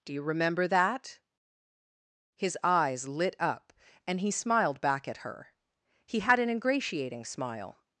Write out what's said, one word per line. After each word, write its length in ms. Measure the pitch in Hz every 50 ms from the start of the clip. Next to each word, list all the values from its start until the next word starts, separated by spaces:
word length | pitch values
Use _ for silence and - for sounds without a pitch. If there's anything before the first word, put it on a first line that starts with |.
| _
"Do 80 | - 143
you 80 | 143
remember 460 | 143 156 160 160 165 165 170 175 180
that?" 520 | 170 185 180 180 196 240 269 - - - _ _ _ _ _ _ _ _ _ _ _ _ _ _ _ _ _ _ _ _ _ _ _ _
His 220 | _ 196 185 165 - -
eyes 440 | 175 180 170 156 135 131 127 131
lit 280 | 139 139 151 175 190 - -
up 320 | 165 156 117 - _ _ _ _ _ - - _ _
and 120 | - 185 185
he 120 | 190 208
smiled 500 | 190 - - 233 226 226 196 151 139 -
back 260 | - 143 135 139 -
at 100 | - 113
her. 380 | - - 113 - - - - _ _ _ _ _ _ _ _ _ _ _
He 140 | _ - 226
had 180 | 190 240 247 247
an 100 | 240 233
ingratiating 760 | 233 226 208 254 277 277 - - 196 156 131 127 120 120 117
smile. 520 | - - 143 135 123 113 110 98 92 - _ _ _ _ _